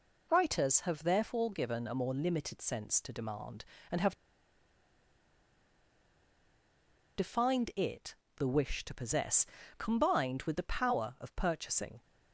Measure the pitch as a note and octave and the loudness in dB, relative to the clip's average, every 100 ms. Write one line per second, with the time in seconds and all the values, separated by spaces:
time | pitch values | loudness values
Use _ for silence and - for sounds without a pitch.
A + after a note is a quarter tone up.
0 | _ _ _ E4+ F#4 - C3+ - - D#3 | _ _ _ 4 4 2 2 2 0 0
1 | E3 F#3+ A3 A#3 A3+ F#3 A#2+ A#2+ A#2 B2+ | 2 2 2 -2 -2 0 -2 -2 -2 0
2 | B2+ C3 E3+ E3 - - - A2+ G#2+ - | 0 0 0 0 -2 -8 -6 -6 -2 -2
3 | - A#2+ A2 G#2 A2+ A2+ - - - F3 | -2 -6 -6 -6 -8 -12 -16 -20 -6 0
4 | F#3+ - _ _ _ _ _ _ _ _ | 0 -2 _ _ _ _ _ _ _ _
5 | _ _ _ _ _ _ _ _ _ _ | _ _ _ _ _ _ _ _ _ _
6 | _ _ _ _ _ _ _ _ _ _ | _ _ _ _ _ _ _ _ _ _
7 | _ - F#3 - B3 C4 A#3 - F3 - | _ -4 -2 2 4 4 0 0 -2 -2
8 | - - _ - C3+ C#3 C#3 - - - | -12 -16 _ -2 2 2 2 -4 -6 -8
9 | A#2 D3 - - - - - - - A3+ | -2 0 2 0 0 -8 -20 -8 -2 2
10 | D#4+ C#4+ C3 C3 - D#3 - - B3 F#3 | 4 4 2 -2 -2 -4 -2 0 2 2
11 | A2+ B2+ - - F#3 E3 - - - - | -2 -6 -10 -2 0 0 -4 -4 -4 -10
12 | _ _ _ | _ _ _